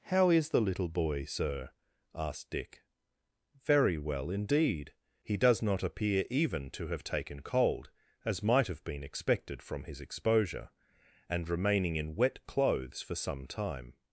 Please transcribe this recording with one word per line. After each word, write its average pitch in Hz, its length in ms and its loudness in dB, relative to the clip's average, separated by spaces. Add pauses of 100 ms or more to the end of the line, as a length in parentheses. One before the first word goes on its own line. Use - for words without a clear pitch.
"How 185 240 4
is 165 200 4
the 127 120 4
little 95 280 0
boy, 78 360 0
sir?" 69 440 -4 (460)
asked 78 340 -6
Dick. - 320 -8 (800)
"Very 127 360 4
well, 73 320 -2
indeed. 101 640 0 (300)
He 107 140 -2
does 123 240 4
not 101 220 0
appear 98 460 0
even 113 420 -2
to 85 160 -6
have 80 160 -4
taken 71 380 -6
cold, 101 500 0 (340)
as 101 180 -2
might 120 240 4
have 85 160 -8
been 73 200 -6
expected - 580 -2
from 71 220 -8
his 69 180 -10
exposure, 80 680 0 (600)
and 87 180 -2
remaining 90 500 2
in 78 180 -4
wet 123 320 0
clothes 78 540 0
for - 140 -8
some 67 320 -6
time." 67 480 -6 (180)